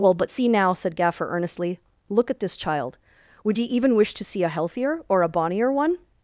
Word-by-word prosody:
Well, 190 -2 +6
but 180 - -2
see 250 -2 +1
now," 200 -5 +4
said 185 -2 -4
Gaffer 170 -1 0
earnestly." 175 0 -3 0.3
Look 235 +5 +2
at - - -5
this 195 -4 -3
child; 145 -6 -4 0.5
would 215 +1 0
ye 235 - +1
even 245 0 +3
wish 210 0 +4
to 210 - -3
see 190 -1 -3
a 170 - +2
healthier 210 - -2
or 190 -2 +4
a 170 - +2
bonnier 180 +9 +1
one 305 +6 +1
190 Hz, 220 wpm, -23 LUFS, 175-240 Hz, 0.5 s, Well